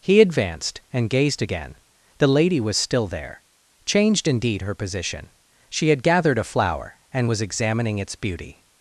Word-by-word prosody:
He 195 +3 +6
advanced, 110 - +3
and 120 -4 -2
gazed 135 -1 +2
again; 85 - -5 0.4
the 145 - +6
lady 155 +4 +4
was 105 -5 0
still - - +1
there. - - -10 0.4
Changed 205 -5 +3
indeed 115 -7 0
her 100 +1 -5
position; 100 -3 -6 0.4
she 160 - -1
had 150 -5 +3
gathered 170 -6 +4
a 110 - 0
flower - - -2 0.2
and 125 -3 0
was 115 -1 -1
examining 110 +2 -1
its 100 0 -6
beauty. 95 -7 -9
120 Hz, 165 wpm, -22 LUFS, 105-155 Hz, 0.4 s, He